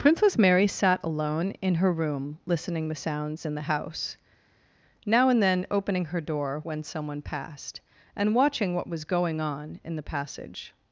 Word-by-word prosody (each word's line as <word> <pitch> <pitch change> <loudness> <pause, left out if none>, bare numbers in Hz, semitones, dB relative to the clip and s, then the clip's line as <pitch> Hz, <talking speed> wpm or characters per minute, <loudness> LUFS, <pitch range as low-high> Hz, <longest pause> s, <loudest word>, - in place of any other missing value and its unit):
Princess 335 +8 +6
Mary 185 -2 +7
sat 190 -2 +3
alone 155 +3 -1
in 185 -2 +2
her 180 +2 +3
room 150 -2 -3
listening 170 -2 -1
the 155 - -3
sounds 150 +1 -4
in 155 -2 -3
the 150 0 -6
house, 155 +1 -2 0.9
now 235 +4 +5
and 245 -3 +5
then 185 -2 +3
opening 200 -3 0
her 170 +2 -3
door 145 -2 -3
when 155 -2 -5
someone 150 -1 -6
passed 145 0 -8 0.3
and 210 +2 +1
watching 245 -9 +3
what 175 - -3
was 160 -2 -5
going 175 -2 0
on 150 -1 -5
in 165 - -5
the 155 - -5
passage. 145 -1 -7
165 Hz, 170 wpm, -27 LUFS, 150-190 Hz, 0.9 s, Mary